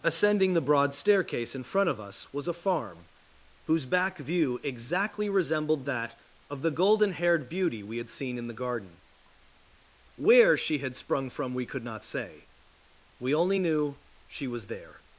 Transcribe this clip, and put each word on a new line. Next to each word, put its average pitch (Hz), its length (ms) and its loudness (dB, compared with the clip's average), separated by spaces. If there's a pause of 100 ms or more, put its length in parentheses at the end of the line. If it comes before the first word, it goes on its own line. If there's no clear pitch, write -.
Ascending 190 520 4
the 170 60 4
broad 143 340 4
staircase 165 580 0
in 131 80 -6
front 190 260 0
of 123 120 -2
us - 340 -10
was 143 140 -4
a 170 60 -2
farm, 113 540 -4 (580)
whose 156 200 2
back 180 320 0
view 143 460 0
exactly 180 680 -2
resembled 156 560 0
that 120 340 -4 (300)
of 139 140 -6
the 160 80 2
golden 196 400 4
haired 165 360 0
beauty 131 360 -2
we 110 160 -6
had 123 100 -6
seen 123 300 -4
in 120 80 -6
the 117 60 -8
garden. 110 480 -6 (1120)
Where 190 420 6
she 147 220 0
had 131 160 -6
sprung 135 340 -2
from 127 240 -4
we 127 140 -2
could 127 160 -6
not 113 200 -8
say. 90 440 -6 (720)
We 131 160 0
only 190 240 2
knew 151 400 0 (280)
she - 220 -8
was 117 200 -6
there. 87 340 -10 (160)